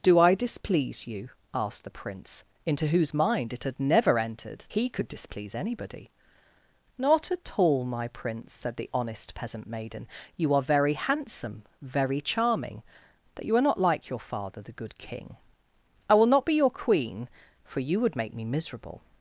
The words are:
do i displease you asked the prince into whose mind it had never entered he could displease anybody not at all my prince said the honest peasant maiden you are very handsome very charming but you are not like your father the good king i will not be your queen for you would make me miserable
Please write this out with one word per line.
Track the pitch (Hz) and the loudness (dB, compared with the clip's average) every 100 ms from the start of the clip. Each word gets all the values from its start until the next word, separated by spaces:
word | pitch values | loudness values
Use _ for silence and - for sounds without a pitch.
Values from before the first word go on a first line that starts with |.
do | 185 170 | 6 8
i | 170 | 8
displease | 185 240 - - 175 127 117 | 6 2 0 0 0 0 -2
you | - 107 120 _ _ | -4 -6 -10 _ _
asked | 127 104 - | -4 -2 -4
the | - | -6
prince | - 110 95 - - - _ | -12 -10 -6 -2 -2 -4 _
into | - 143 151 | -2 0 0
whose | 175 156 | 2 2
mind | 147 175 226 117 | 2 0 0 -4
it | 123 | -6
had | 139 123 | -6 -2
never | 139 175 240 117 | 4 4 4 2
entered | 113 110 107 107 - | 0 -6 -10 -12 -6
he | 208 247 | -4 -2
could | - 123 | -4 -6
displease | - - - 104 | -4 -4 -4 -8
anybody | 113 185 240 98 - - _ _ _ _ _ _ _ _ - | -6 -6 -6 -8 -12 -16 _ _ _ _ _ _ _ _ -4
not | 269 311 - | 2 2 2
at | 359 - - | -4 -4 2
all | 175 139 | 4 4
my | 123 120 117 | 0 -4 -6
prince | - 120 113 - | -6 -6 -6 -2
said | - 123 117 | 0 0 -4
the | 110 | -4
honest | 127 117 110 - | -2 -2 -4 -4
peasant | - 120 110 107 | -4 -4 -4 -6
maiden | 113 113 113 110 - - | -10 -8 -10 -12 -16 -18
you | - 156 | -2 2
are | 143 | 2
very | 135 147 143 | 4 4 4
handsome | 147 - 302 - - 110 107 - _ | 0 -2 -2 0 0 0 -10 -18 _
very | 135 139 135 139 | -4 -2 0 -2
charming | - - 233 208 113 107 - - _ _ _ - | -2 -2 0 0 -4 -12 -16 -20 _ _ _ -10
but | |
you | - | 0
are | 226 285 | 2 2
not | - | 2
like | 180 160 - | 2 0 -4
your | 123 | -10
father | - 110 98 110 | -6 -8 -8 -10
the | 101 | -14
good | - 113 - | -12 -12 -12
king | - 117 - - _ _ _ _ _ _ - | -12 -12 -12 -18 _ _ _ _ _ _ 4
i | |
will | 214 226 | 6 8
not | 269 | 6
be | 302 | 4
your | 302 269 | 2 2
queen | - - 185 113 98 120 - - _ | 0 2 2 2 -6 -10 -14 -20 _
for | - - | -8 -6
you | 131 196 | -2 0
would | 233 131 | 0 -2
make | 110 | -6
me | 117 | -6
miserable | 113 143 - 117 - - _ _ | -4 -2 -4 -6 -14 -16 _ _